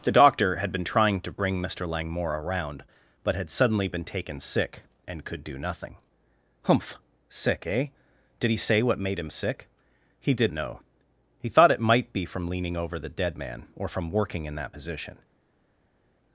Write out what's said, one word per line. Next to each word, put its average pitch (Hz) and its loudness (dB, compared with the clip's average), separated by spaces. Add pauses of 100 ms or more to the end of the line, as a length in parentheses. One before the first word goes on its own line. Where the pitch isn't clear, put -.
The 123 2
doctor 113 6
had 95 -4
been 90 -2
trying 104 2
to - -8
bring 95 0
Mister - -4
Langmore 82 -2
around 78 -4 (400)
but 98 2
had 87 -4
suddenly 110 4
been 87 -4
taken 80 -6
sick - -2 (260)
and 82 -10
could 76 -8
do 69 -8
nothing." 85 -8 (680)
"Humph, - 2 (320)
sick, - -2
eh? 120 -2 (500)
Did 117 0
he 113 2
say 107 4
what 120 2
made 95 -2
him 80 -6
sick?" - -4 (520)
"He 139 0
did 113 2
know. 73 -6 (580)
He - -6
thought 160 8
it 127 2
might 117 2
be 92 -2
from 87 -6
leaning 87 -4
over 85 -4
the 73 -8
dead 82 -4
man, 62 -10
or 95 -6
from 85 -4
working 95 -2
in 76 -6
that 73 -8
position. 76 -10 (1160)